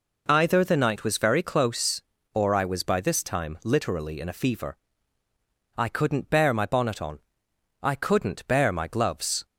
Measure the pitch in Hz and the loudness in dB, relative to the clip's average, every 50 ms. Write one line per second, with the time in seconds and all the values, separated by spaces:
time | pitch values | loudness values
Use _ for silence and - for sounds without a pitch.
0 | _ _ _ _ _ - 147 156 165 165 185 185 185 - 180 147 131 113 107 104 | _ _ _ _ _ 2 4 4 4 4 4 4 4 4 2 4 4 2 0 0
1 | - 113 101 - - 107 123 165 180 - - 160 135 117 117 - - - - - | -2 -2 0 2 2 2 2 2 -2 0 0 2 2 2 0 -2 -4 -4 -4 -6
2 | _ _ _ _ _ _ _ 107 104 101 101 98 95 90 92 90 - - 95 92 | _ _ _ _ _ _ _ 0 2 4 4 2 2 0 -2 -4 0 0 0 0
3 | 95 170 160 - - - - 87 82 76 78 - - 113 131 156 - - 95 82 | 0 0 -2 -2 -4 -4 -6 -6 -4 -6 -10 -8 -2 0 0 0 0 -2 -4 -4
4 | 76 78 80 71 76 90 - - - 131 113 - - 71 - _ _ _ _ _ | -4 -6 -8 -8 -8 -8 -6 -2 -2 -2 -2 -2 -8 -10 -10 _ _ _ _ _
5 | _ _ _ _ _ _ _ _ _ _ _ _ _ _ _ - 117 113 - - | _ _ _ _ _ _ _ _ _ _ _ _ _ _ _ -4 -4 -4 -2 -2
6 | 151 143 147 135 - _ - 156 156 143 117 110 104 - - 127 123 117 101 - | 0 0 0 -2 -2 _ 2 4 4 4 2 0 0 0 0 0 0 0 -4 -6
7 | 82 76 76 71 _ _ _ _ _ _ _ _ _ _ _ _ - 143 139 - | -8 -10 -10 -12 _ _ _ _ _ _ _ _ _ _ _ _ -4 -4 -4 -2
8 | - - 202 208 - 104 80 - - - 123 139 143 110 92 82 80 82 - 113 | 0 0 0 0 0 -2 -6 -6 -2 0 2 2 2 2 0 -2 -6 -4 -2 0
9 | 117 95 82 - - - - - - _ _ | 0 0 -2 -4 -6 -6 -6 -6 -8 _ _